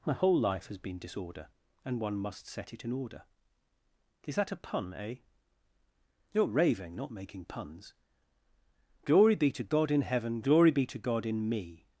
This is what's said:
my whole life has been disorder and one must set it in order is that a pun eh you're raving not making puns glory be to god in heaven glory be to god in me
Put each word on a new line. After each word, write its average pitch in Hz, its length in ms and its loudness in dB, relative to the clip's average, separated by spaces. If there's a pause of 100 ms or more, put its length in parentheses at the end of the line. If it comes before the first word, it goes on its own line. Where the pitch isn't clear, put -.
my 147 80 0
whole 185 260 4
life 98 280 0
has 101 100 -12
been 92 200 -8
disorder 87 520 -8 (360)
and 123 160 -2
one 104 160 -2
must 101 300 -6
set - 260 -12
it 110 100 -16
in 117 80 -4
order 127 320 -8 (1000)
is 143 100 -6
that 202 160 -2
a 196 40 -4
pun 104 380 -6
eh 104 220 -8 (1160)
you're 208 140 2
raving 104 480 2
not 135 160 -8
making 98 340 -10
puns 87 480 -12 (1120)
glory 202 300 6
be 147 160 2
to - 120 -6
god 151 280 0
in 143 100 4
heaven 117 400 -2
glory 156 300 8
be 135 160 2
to - 120 -10
god 113 260 -2
in 110 240 0
me 87 360 -6 (160)